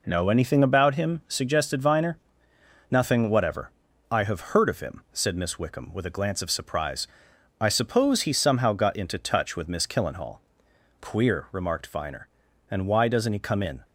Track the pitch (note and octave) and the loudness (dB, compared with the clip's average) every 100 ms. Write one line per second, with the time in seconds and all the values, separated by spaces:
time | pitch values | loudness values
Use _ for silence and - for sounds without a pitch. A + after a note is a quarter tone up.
0 | - F2 F2+ A#2 B2+ C#3+ C3+ C3+ C#3+ C#3+ | 0 0 4 2 4 4 4 6 4 2
1 | D#3+ E3+ _ - C3 D3+ C#3+ C#3+ C#3+ D#3 | -2 -4 _ -6 0 0 0 0 2 2
2 | E3+ D#3+ _ _ _ _ _ - _ B2+ | 0 -4 _ _ _ _ _ -20 _ 0
3 | B2+ A#2+ A2 G#2+ E2+ C2+ - _ _ _ | 4 2 4 2 2 -4 -12 _ _ _
4 | _ A2+ G2+ G2 - G#3 F#3 D#2 C2 - | _ -2 0 -4 0 2 2 -2 -10 -12
5 | _ - G#2 F2+ F2 - D#2+ - B1 F2 | _ -4 -2 -2 -6 -6 -8 -10 -12 -10
6 | F2 G2 G2+ F#2+ F2+ - - F2 D2+ C2+ | -8 -4 -2 -2 -4 -6 -4 -4 -4 -6
7 | - - _ _ _ _ G#2+ - A#2 A#3+ | -10 -14 _ _ _ _ 0 0 2 2
8 | C#4 B3+ - C3+ C#3+ B2+ A#2+ G2+ G#2 - | 4 2 0 2 2 4 2 2 0 0
9 | F#2 F2+ - F#2+ - - D#2+ F2 - - | -6 -6 -2 -2 -2 -6 -6 -4 -2 -2
10 | E2+ - B1 - _ _ _ _ _ _ | -2 -6 -12 -12 _ _ _ _ _ _
11 | - G#2+ A#2+ E2+ - F#2+ F2+ D#2+ - D#2+ | -6 0 2 0 -4 -6 -4 -4 -6 -8
12 | D2 C2 - _ _ _ _ F#2+ F#2+ G#2+ | -8 -12 -18 _ _ _ _ -4 0 2
13 | A#2+ A#2 A2+ G#2 - G2+ F#2 C2 - | 4 2 0 -4 -2 -2 -2 -6 -14